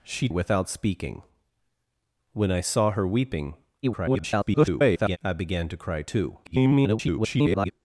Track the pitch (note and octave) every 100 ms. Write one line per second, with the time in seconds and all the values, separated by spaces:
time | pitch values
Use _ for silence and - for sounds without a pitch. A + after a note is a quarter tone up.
0 | - - B2 E2+ E2+ G2 F#2 - G#2+ F#2
1 | D2 G#1+ - _ _ _ _ _ _ _
2 | _ _ _ - G2+ F2+ - B2 G#2+ G2+
3 | F#2 A2+ C3 D#2+ C#2+ D2 _ _ C3 G#2+
4 | F#2+ C3 E2 G#2+ G2+ G#2 D3+ D#2 C3+ F2
5 | G#2 F2 G2 E2 E2+ F2+ E2 E2 - D#2
6 | D2+ A2+ D#2 - - C3 C3 C#3 C#3 A2
7 | - E2 A2 B2+ D3 G2 G2 _